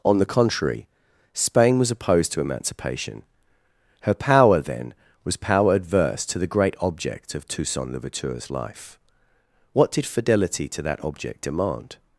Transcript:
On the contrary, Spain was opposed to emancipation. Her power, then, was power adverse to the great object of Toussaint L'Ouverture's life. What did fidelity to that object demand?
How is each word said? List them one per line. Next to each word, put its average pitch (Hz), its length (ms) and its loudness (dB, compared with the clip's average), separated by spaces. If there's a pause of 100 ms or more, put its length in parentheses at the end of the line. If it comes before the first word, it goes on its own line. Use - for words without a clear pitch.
On 101 140 4
the 98 80 4
contrary, 78 600 0 (460)
Spain 123 460 2
was 120 120 0
opposed 87 420 0
to 78 80 -4
emancipation. 62 800 -8 (760)
Her 104 120 0
power, 127 480 6
then, 60 320 -8 (300)
was - 140 -6
power 98 380 2
adverse 87 500 0
to - 140 -8
the 90 80 -2
great 95 340 0
object 80 540 -6
of 73 120 -10
Toussaint 65 460 -6
L'Ouverture's 64 580 -8
life. - 480 -10 (760)
What - 200 4
did 147 140 -2
fidelity 104 640 0
to - 140 -8
that 76 220 -4
object 71 380 -8
demand? 76 540 -6 (240)